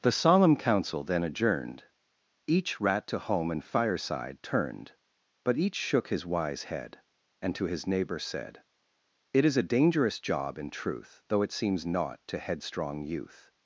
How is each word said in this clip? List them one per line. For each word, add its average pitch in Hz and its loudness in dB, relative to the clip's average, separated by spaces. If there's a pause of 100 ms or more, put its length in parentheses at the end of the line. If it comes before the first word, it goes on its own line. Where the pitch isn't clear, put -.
The 123 6
solemn 170 6
council 98 0
then 87 0
adjourned. 76 -2 (640)
Each 175 0
rat 98 2
to 110 -2
home 85 0
and 78 -2
fireside 82 -2
turned; 62 -4 (500)
But 123 2
each 185 0
shook - 0
his 90 -2
wise 82 -2
head 64 -8 (400)
And 92 -4
to 98 -2
his 85 -4
neighbor 92 -2
said: - -10 (680)
"It 135 4
is 139 4
a 117 4
dangerous 135 4
job, 69 -4
in 73 -8
truth, - -8
Though 104 2
it 101 -2
seems 95 -2
naught 85 -2
to - -6
headstrong 76 -6
youth." 73 -8 (140)